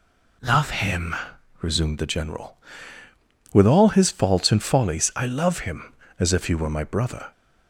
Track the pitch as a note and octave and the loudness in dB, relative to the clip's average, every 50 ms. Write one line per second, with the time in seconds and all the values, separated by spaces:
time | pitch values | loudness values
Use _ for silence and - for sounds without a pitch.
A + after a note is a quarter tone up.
0 | _ _ _ _ _ _ _ _ - A#2+ A#2 D3+ C#3+ - - - G#2+ F#2+ F#2 F2 | _ _ _ _ _ _ _ _ -2 0 2 2 0 -2 -4 -4 -4 -4 -4 -4
1 | E2+ E2 D#2+ - - - - _ _ _ _ - - E2 D2+ D#2+ D#2+ D2+ D2+ D2 | -4 -6 -8 -8 -10 -12 -16 _ _ _ _ -8 -6 -4 -2 0 0 -2 -2 -4
2 | D#2+ D2+ - E2+ D#2 D#2+ E2 - - - _ _ _ - - - - - - - | -6 -6 -4 -6 -6 -6 -8 -12 -12 -14 _ _ _ -20 -20 -20 -20 -20 -20 -20
3 | - - _ _ _ _ _ _ _ - - G#2+ F#2+ G#2+ C#3 F#3+ A3 G#3 - G3 | -20 -20 _ _ _ _ _ _ _ 2 4 6 6 8 8 6 6 6 6 4
4 | F#3+ - - - - F#2+ F#2+ F2+ - - A#2 G#2 - - - C3+ A#2+ F2+ D#2+ D#2+ | 2 2 0 0 2 2 2 2 2 2 2 2 2 2 0 2 2 0 -2 -2
5 | - - - - B2+ B2 B2 C#3 E3 F3+ E3+ - - G2+ D#2+ - - - _ _ | -4 -4 -4 -4 -6 -4 -4 -2 -2 -2 -2 -2 -6 -8 -10 -10 -14 -18 _ _
6 | - - _ - F#2 E2+ F#2 E2+ - - F2 D#2 D#2+ D2+ D2+ D2+ D2+ - - F#2+ | -20 -20 _ -2 0 0 0 -2 0 -2 -2 -2 -2 -2 -4 -4 -4 -4 -2 -2
7 | B2 B2 - - - - _ _ _ _ _ _ _ | -2 -4 -6 -12 -16 -18 _ _ _ _ _ _ _